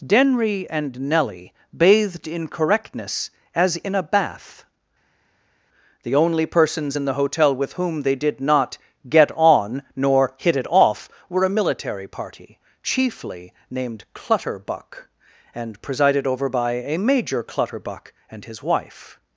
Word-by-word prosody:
Denry 225 -4 +3
and 145 -5 -5
Nellie 135 - -1 0.2
bathed 195 -1 +4
in 165 0 -5
correctness 190 +9 -2 0.2
as 175 0 +2
in 195 +3 -6
a 195 - +1
bath. 190 +3 -3 1.4
The - - -1
only 160 +1 +3
persons 155 -3 +1
in 145 -1 -2
the 135 -1 -1
hotel 140 +1 +2
with 135 +1 -4
whom 170 -5 -3
they 135 0 +1
did 150 +3 -2
not 150 +2 +2 0.3
"get 155 +3 +6
on" 140 -6 +4
nor 135 -1 +2
"hit 170 +3 +1
it 130 - -2
off" 185 +3 +4 0.2
were 185 +1 +1
a 190 - +2
military 210 +1 -2
party, - - -12 0.2
chiefly 225 - -3 0.2
named 125 -6 -6
Clutterbuck, - - -4 0.5
and 115 -3 -9
presided 140 0 +1
over 135 +1 -1
by 120 -2 -1
a 125 +6 -3
Major 245 +7 0
Clutterbuck - - -6 0.2
and - - -14
his - - -12
wife. - - -4
150 Hz, 135 wpm, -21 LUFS, 135-180 Hz, 1.4 s, get